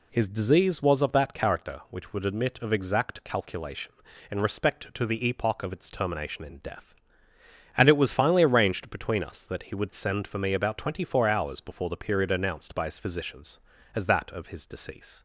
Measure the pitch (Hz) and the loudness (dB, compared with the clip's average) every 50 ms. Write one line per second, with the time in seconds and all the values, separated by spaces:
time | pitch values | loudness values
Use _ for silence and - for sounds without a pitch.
0 | _ _ - 117 110 95 101 110 104 110 143 170 190 190 170 - 143 143 143 135 | _ _ 0 0 0 0 0 -2 4 6 6 6 6 2 0 2 4 4 4 6
1 | 143 131 - 139 139 - - - - 104 90 - - - 71 67 - _ - 92 | 4 2 4 2 2 2 -2 0 2 2 2 0 -2 -10 -12 -12 -14 _ -10 -10
2 | - - - 98 92 98 98 110 123 127 - - 120 110 110 101 92 92 98 110 | -10 -6 -8 -2 -2 -2 -2 0 -2 -4 -4 -6 -2 0 0 0 0 0 0 0
3 | 123 - - - _ - - 98 - - - 87 80 73 67 - - - _ _ | 0 -2 -8 -16 _ -6 -6 -6 -6 -6 -8 -8 -6 -8 -8 -10 -12 -14 _ _
4 | _ - - - - - 104 101 101 - - - - 151 - _ - - _ - | _ -20 -20 -20 -14 -8 -4 -2 0 0 0 2 0 0 0 _ -18 -18 _ -6
5 | 117 107 113 113 123 120 123 - - 113 107 - - 92 92 - - - - - | -2 -2 -2 -2 -2 -2 -2 0 -2 -2 -2 -2 -6 -8 -8 -8 -8 -10 -4 -4
6 | 98 90 85 78 76 76 - - 82 73 71 69 - - - - - - _ _ | -4 -4 -2 -4 -6 -8 -8 -12 -12 -14 -14 -14 -14 -14 -14 -14 -20 -20 _ _
7 | _ _ _ _ _ _ _ _ - - - - - _ _ - 127 139 151 143 | _ _ _ _ _ _ _ _ -20 -20 -20 -20 -20 _ _ 6 8 8 8 8
8 | 139 123 - - 131 156 180 185 170 135 123 117 107 95 90 - - - - - | 4 2 4 2 4 4 6 6 6 6 6 6 6 4 2 -2 -6 -10 -12 -8
9 | - - 113 101 82 65 - - - - 92 90 - - - 98 104 98 - - | -4 -2 0 0 -2 -4 -8 -14 -8 -6 -6 -6 -6 -8 -4 -4 -4 -2 0 0
10 | - 104 98 101 98 - - 98 98 98 95 92 101 107 110 - - 143 160 - | 0 0 -2 -2 -4 -4 -4 -2 0 0 0 0 0 -2 -2 -4 -6 -6 -4 -4
11 | 175 - - 131 117 107 107 104 82 71 65 - _ - - - 92 87 85 - | -6 0 2 2 4 4 2 2 0 -2 -6 -8 _ -12 -8 -6 -4 -4 -4 -6
12 | - - 104 98 95 90 95 90 95 95 82 - - - - - 80 80 - - | -4 -2 0 0 2 2 0 0 0 -2 -4 -6 -10 -6 -4 -4 -4 -4 -4 -4
13 | - 95 85 85 - - - 65 73 - - - _ _ _ _ - _ - 113 | -4 -4 -4 -4 -6 -8 -12 -10 -12 -12 -12 -12 _ _ _ _ -20 _ -8 -6
14 | 95 90 98 87 - - - 90 82 - - 80 - _ - - - - - - | 0 0 0 0 0 -6 -12 -12 -10 -10 -10 -10 -10 _ -4 -4 -4 -4 -6 -10
15 | - - - - | -12 -12 -12 -10